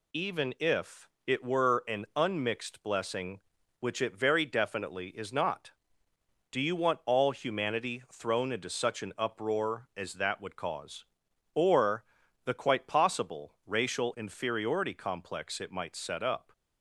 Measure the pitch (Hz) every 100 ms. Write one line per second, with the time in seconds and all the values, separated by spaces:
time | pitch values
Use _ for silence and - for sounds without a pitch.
0 | _ 156 196 170 131 - 160 110 - -
1 | - _ - 127 123 131 127 120 - 107
2 | 104 147 175 180 120 104 - - 107 98
3 | 95 101 92 98 _ _ _ _ 123 -
4 | 123 101 131 160 143 117 107 110 95 92
5 | 92 113 104 131 170 - - _ _ _
6 | _ _ _ _ _ 127 147 175 170 156
7 | - 127 139 127 127 104 104 113 123 120
8 | - - 117 113 131 113 90 - 120 -
9 | 101 - 110 - 110 107 107 113 127 -
10 | 92 92 98 - 95 - 92 76 76 -
11 | - _ _ _ _ - 180 156 104 107
12 | _ _ _ _ - 120 139 135 - 151
13 | 180 - 87 78 73 _ - 107 123 -
14 | 120 120 107 - 127 117 110 175 165 -
15 | 98 90 - 82 - - 95 95 85 -
16 | - 85 120 110 _ _ _ _